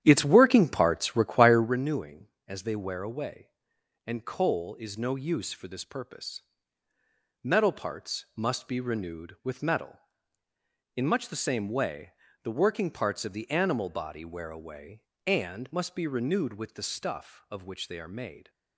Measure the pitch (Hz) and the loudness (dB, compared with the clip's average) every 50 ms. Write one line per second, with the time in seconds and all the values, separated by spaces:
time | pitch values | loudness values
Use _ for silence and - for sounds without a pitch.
0 | _ 151 143 - - 143 156 233 262 247 - 240 175 131 - - 87 85 82 - | _ 8 8 8 6 8 10 10 10 10 8 6 6 6 4 4 4 4 4 0
1 | - - - 117 107 - - - 117 117 117 117 113 113 123 123 131 151 156 120 | -4 -2 2 0 0 2 6 8 8 10 10 6 4 2 -2 -2 -2 -2 -4 -4
2 | 80 71 73 78 - _ _ _ _ - 98 95 95 113 107 107 95 95 92 90 | -6 -8 -16 -20 -20 _ _ _ _ -12 -12 -8 -6 -6 -4 -4 -4 -6 -6 -6
3 | 98 110 120 143 143 101 - - - _ _ _ _ _ _ _ _ _ _ _ | -6 -8 -6 -8 -8 -8 -10 -14 -20 _ _ _ _ _ _ _ _ _ _ _
4 | _ - 117 117 - - - - 185 175 110 87 85 92 - - 113 107 101 110 | _ -8 -8 -6 -8 -10 -2 0 2 2 2 0 -4 -8 -10 -10 -10 -10 -6 -4
5 | 117 127 135 135 131 160 170 117 98 - - - - 90 95 90 - _ - 135 | -4 -4 -4 -4 -2 -4 -4 -2 -4 -8 -10 -12 -12 -12 -12 -12 -14 _ -10 -12
6 | 120 _ - - - - - - _ _ _ _ _ _ _ _ _ _ _ _ | -10 _ -14 -14 -14 -14 -14 -16 _ _ _ _ _ _ _ _ _ _ _ _
7 | _ _ _ _ _ _ _ _ - 120 165 214 214 190 - - - 85 71 98 | _ _ _ _ _ _ _ _ -2 2 2 4 4 2 0 -2 -10 -10 -10 -10
8 | - - - - - _ _ - 110 120 127 - - - 123 123 127 123 117 107 | -10 -10 -10 -10 -12 _ _ -2 -2 -2 -2 -2 -6 -6 -6 -4 -2 -2 -4 -2
9 | 95 87 82 80 82 80 - _ _ 127 127 - 147 160 160 - - - - _ | -4 -6 -8 -10 -12 -16 -18 _ _ -8 -6 -4 -2 -2 -2 -2 -4 -10 -18 _
10 | _ _ _ _ _ _ _ _ _ _ _ _ _ _ _ _ _ _ _ 123 | _ _ _ _ _ _ _ _ _ _ _ _ _ _ _ _ _ _ _ -2
11 | 127 151 220 247 - - 170 - - 151 131 113 101 101 110 135 127 87 73 73 | 0 0 0 0 -2 -8 -10 -6 -4 -2 -2 -2 -2 -4 -2 -2 -2 -2 -4 -10
12 | 87 - _ _ _ _ _ _ _ 117 110 131 180 214 214 - 202 160 - - | -16 -20 _ _ _ _ _ _ _ -6 -2 0 0 0 2 0 -4 -4 -2 -2
13 | 113 101 98 - - 107 92 107 110 - 139 170 190 190 151 117 98 87 80 85 | -2 -2 -2 -4 -8 -8 -8 -8 -8 -4 -2 0 0 0 0 -2 -2 -4 -6 -6
14 | 78 78 76 78 82 85 85 87 85 80 80 80 78 80 78 73 73 82 104 107 | -8 -8 -12 -12 -14 -12 -10 -10 -10 -10 -10 -12 -14 -14 -16 -16 -16 -18 -20 -20
15 | _ _ _ _ _ 185 196 151 95 87 90 104 127 - - 208 190 - _ 185 | _ _ _ _ _ -2 -2 0 -2 -6 -10 -12 -12 -6 -4 -4 -4 -4 _ -6
16 | 170 151 135 120 117 139 180 208 160 117 104 101 113 - _ - 104 - - - | -6 -4 -2 -2 -2 0 0 -2 -2 -4 -6 -8 -10 -10 _ -10 -8 -8 -8 -6
17 | - 180 104 76 - - - - _ _ 107 98 90 95 92 - - - 90 85 | -6 -6 -8 -8 -12 -16 -20 -20 _ _ -14 -12 -12 -12 -10 -10 -10 -10 -10 -12
18 | 82 82 92 120 127 95 73 - - - _ _ _ _ _ | -10 -10 -10 -10 -10 -12 -14 -18 -20 -20 _ _ _ _ _